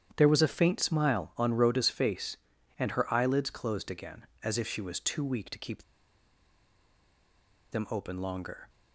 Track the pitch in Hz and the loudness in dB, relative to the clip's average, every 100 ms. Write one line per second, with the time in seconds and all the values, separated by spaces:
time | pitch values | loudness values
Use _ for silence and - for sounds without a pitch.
0 | _ - 147 151 151 - 175 - - 156 | _ 4 6 6 4 4 2 2 -2 2
1 | 151 110 85 - 120 117 120 120 120 - | 2 2 -2 -2 0 4 4 4 0 0
2 | 127 92 - - _ _ _ - 123 120 | -2 0 -8 -12 _ _ _ -4 -2 0
3 | - 117 127 139 139 - 120 104 - 90 | 0 2 2 2 -2 -6 -4 -2 -4 -8
4 | 82 - - _ 113 107 110 - 95 - | -10 -14 -20 _ -4 -2 -2 -6 -6 -4
5 | - - 139 123 - - - - - _ | -4 -4 -4 -4 -6 -10 -10 -10 -12 _
6 | _ _ _ _ _ _ _ _ _ _ | _ _ _ _ _ _ _ _ _ _
7 | _ _ _ _ _ _ _ 110 107 107 | _ _ _ _ _ _ _ -4 -2 -4
8 | 92 92 92 92 87 - - _ _ | -4 -6 -4 -6 -8 -12 -18 _ _